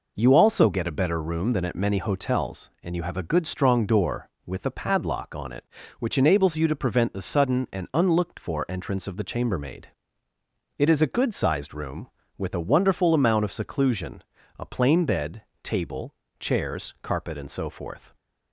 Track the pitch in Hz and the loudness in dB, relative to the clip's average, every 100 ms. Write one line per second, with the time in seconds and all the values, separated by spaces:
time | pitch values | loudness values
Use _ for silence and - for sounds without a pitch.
0 | _ - 120 139 214 - 117 90 85 73 | _ 2 6 8 6 6 4 4 -2 -2
1 | 87 82 78 82 101 107 85 - 101 101 | 0 0 -2 -2 0 0 -2 -2 0 0
2 | 110 95 - 120 64 - - _ - 87 | -2 -4 0 -2 -2 -6 -16 _ -8 -6
3 | 85 85 85 180 160 - 135 123 104 110 | -4 -6 0 0 0 2 2 4 4 2
4 | 82 55 - _ - 95 131 - 196 190 | 2 -4 -10 _ -8 -4 -4 -6 -2 -2
5 | 92 58 - 78 67 60 _ - - - | 0 -4 -6 -10 -8 -10 _ -20 -20 -6
6 | 117 - 139 196 185 160 160 147 123 110 | -2 4 4 4 2 2 0 0 0 2
7 | 117 98 - 147 131 127 127 95 - 151 | 0 0 0 2 2 0 -2 -8 -4 0
8 | 185 165 170 - - 78 - 92 - 98 | 2 2 0 -8 -6 -4 -4 -6 -4 -4
9 | - 92 - 117 123 85 69 55 - _ | -4 -6 -6 -2 -2 -2 -4 -10 -18 _
10 | _ _ _ _ _ _ _ - 147 151 | _ _ _ _ _ _ _ 0 2 4
11 | 151 - 254 - 98 73 71 76 69 73 | 2 2 0 0 0 0 -4 -8 -8 -8
12 | 123 _ _ - 92 90 85 151 196 180 | -12 _ _ -6 -4 -4 0 2 2 2
13 | 170 160 123 110 104 - 101 - 135 107 | 2 4 4 2 0 -4 -6 0 0 0
14 | 76 - _ _ _ - - - 127 170 | -6 -10 _ _ _ -14 -10 0 4 4
15 | 143 87 76 104 _ _ - 104 78 67 | 2 0 -2 -8 _ _ -4 -2 -2 -6
16 | 131 _ _ _ - 123 71 95 - - | -8 _ _ _ -2 -2 -2 -6 -8 -12
17 | - 87 - 73 71 - 80 - 65 50 | -4 -4 -4 -8 -6 -6 -6 -6 -12 -12
18 | - _ _ _ _ | -18 _ _ _ _